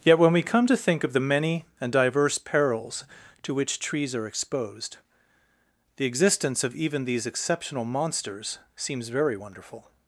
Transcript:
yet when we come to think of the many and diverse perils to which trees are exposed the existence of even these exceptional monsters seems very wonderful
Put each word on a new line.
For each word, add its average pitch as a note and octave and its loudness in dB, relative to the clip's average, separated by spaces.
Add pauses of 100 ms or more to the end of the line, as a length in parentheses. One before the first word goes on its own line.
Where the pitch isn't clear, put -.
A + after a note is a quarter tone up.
yet E3 8
when E3 8
we F3 4
come A#3+ 4
to B3 4
think E3+ 0
of C#3 -2
the C3 2
many D3+ 0 (140)
and B2 -4
diverse C3+ 2
perils C3 -2 (400)
to D3 -6
which C3+ -2
trees C#3+ -4
are A2 -4
exposed A2 -6 (1000)
the C3+ 0
existence C3+ 0
of B2 -4
even D3 -4
these A#2+ -2
exceptional C#3 -4
monsters A#2+ -6 (180)
seems B2 -8
very B2+ 0
wonderful G2 -16 (180)